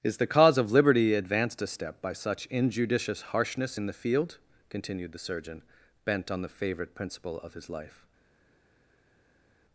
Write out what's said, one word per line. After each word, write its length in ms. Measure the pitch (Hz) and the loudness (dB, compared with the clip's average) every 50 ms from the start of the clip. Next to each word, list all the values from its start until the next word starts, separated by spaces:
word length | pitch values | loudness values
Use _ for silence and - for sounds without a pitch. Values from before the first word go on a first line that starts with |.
| - | -2
"Is 140 | 113 104 | -2 0
the 80 | - 123 | 0 -2
cause 320 | - - 151 160 160 139 | 2 8 8 8 8 8
of 140 | 131 120 101 | 4 2 6
liberty 420 | 110 139 143 143 131 117 113 110 107 | 6 6 8 8 6 6 6 4 4
advanced 480 | 101 95 90 101 107 117 117 - - | 2 0 0 0 0 0 0 -2 -6
a 60 | 104 | -8
step 340 | 95 - - 85 80 76 - | -8 -6 -8 -8 -10 -8 -8
by 100 | - 92 | -8 -8
such 360 | - - - 110 98 - - | -8 -6 -4 -4 -4 -4 -6
injudicious 720 | - 131 123 127 127 98 117 120 107 123 117 - - 101 - | -6 -2 0 0 0 2 0 0 0 0 -2 0 -4 -6 -6
harshness 560 | - - - 113 113 - - 127 131 127 - | -8 -4 -2 -2 0 0 -2 -4 -4 -4 -4
in 120 | 107 104 | -6 -6
the 60 | 101 | -6
field?" 460 | 98 - - 120 120 143 165 170 - - _ _ _ _ _ _ | -6 -6 -2 0 0 0 0 -2 -8 -20 _ _ _ _ _ _
continued 420 | - 101 - - 98 92 87 85 | -10 -10 -8 -6 -8 -8 -8 -10
the 80 | 82 85 | -12 -12
surgeon, 440 | - - 92 82 76 82 80 80 - _ - _ _ _ _ _ _ | -8 -8 -8 -8 -8 -10 -14 -14 -16 _ -20 _ _ _ _ _ _
bent 260 | 107 104 95 87 - | -4 -2 -2 -4 -6
on 100 | 98 90 | -6 -6
the 80 | 92 85 | -6 -8
favorite 460 | - - 101 95 90 85 87 80 _ | -6 -4 -4 -4 -2 -4 -8 -10 _
principle 440 | - 101 90 - - - 90 82 - | -10 -10 -10 -10 -10 -10 -8 -8 -8
of 160 | - 85 - | -10 -12 -14
his 140 | 85 - - | -14 -12 -10
life. 380 | 87 78 76 - - - _ _ _ _ _ _ _ _ _ _ _ _ _ _ _ _ _ _ _ _ _ _ _ _ _ _ _ _ _ _ _ _ _ _ | -10 -10 -12 -14 -20 -20 _ _ _ _ _ _ _ _ _ _ _ _ _ _ _ _ _ _ _ _ _ _ _ _ _ _ _ _ _ _ _ _ _ _